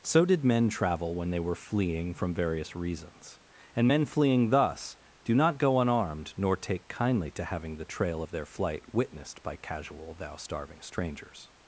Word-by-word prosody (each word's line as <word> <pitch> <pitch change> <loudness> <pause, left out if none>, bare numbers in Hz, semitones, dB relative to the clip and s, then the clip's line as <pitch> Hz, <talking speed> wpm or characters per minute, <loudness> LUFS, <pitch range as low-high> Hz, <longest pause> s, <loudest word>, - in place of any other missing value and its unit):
So 165 +2 +6
did 180 -5 +4
men 115 -2 +5
travel 85 -5 -1
when 90 0 -3
they 90 -1 -1
were 85 +1 -2
fleeing 90 -5 -2
from 90 -1 -2
various 80 -2 -2
reasons, 85 -3 -8 0.4
and 120 +1 +5
men 145 +4 +6
fleeing 130 -6 +4
thus 140 0 +2 0.3
do 115 - +2
not 150 +2 +5
go 135 -3 +5
unarmed 105 -11 0
nor 95 0 +2
take 95 -1 -5
kindly 120 - 0
to - - -6
having 80 -2 -6
the 80 - -9
trail 85 -5 -3
of 80 - -7
their - - -5
flight - - -5
witnessed - - -3
by - - -7
casual 80 +2 -10
thou - - -11
starving - - -9
strangers. 80 -5 -8
90 Hz, 180 wpm, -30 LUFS, 85-125 Hz, 0.4 s, So